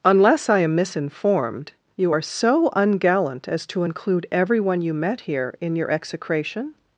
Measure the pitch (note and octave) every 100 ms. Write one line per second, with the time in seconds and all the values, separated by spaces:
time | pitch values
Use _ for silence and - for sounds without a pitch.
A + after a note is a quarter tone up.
0 | F#3 G3 G3+ D4+ - G3+ E3 D#3+ F#3 D#3+
1 | C#3+ - G#3 F#3 A#2 G#2+ D3 _ _ -
2 | F3+ D#3 D#3 - A#3 D4+ E4 - G3+ G3
3 | F3+ F#3+ D3+ B2+ - - - F#3+ E3+ E3
4 | - F3+ E3+ F3+ F#3 A#3 G3 F3+ E3 D#3
5 | E3 B3 - C#3 B2+ - E3+ E3 D#3+ D#3
6 | - E3+ - D#3 D3+ G#3+ D4 D4+ _